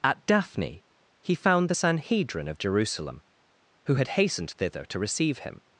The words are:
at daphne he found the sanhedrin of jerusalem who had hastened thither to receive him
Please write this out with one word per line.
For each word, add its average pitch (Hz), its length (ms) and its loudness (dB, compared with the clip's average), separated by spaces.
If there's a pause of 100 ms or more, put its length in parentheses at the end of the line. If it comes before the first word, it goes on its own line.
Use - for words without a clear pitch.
at - 220 0
daphne - 580 0 (400)
he 180 120 2
found 180 340 4
the 175 80 0
sanhedrin 165 720 -2
of 78 140 -6
jerusalem 95 640 -2 (600)
who 139 100 2
had 131 240 0
hastened 170 320 0
thither 80 340 -6
to - 140 -8
receive 131 420 -2
him - 220 -14 (180)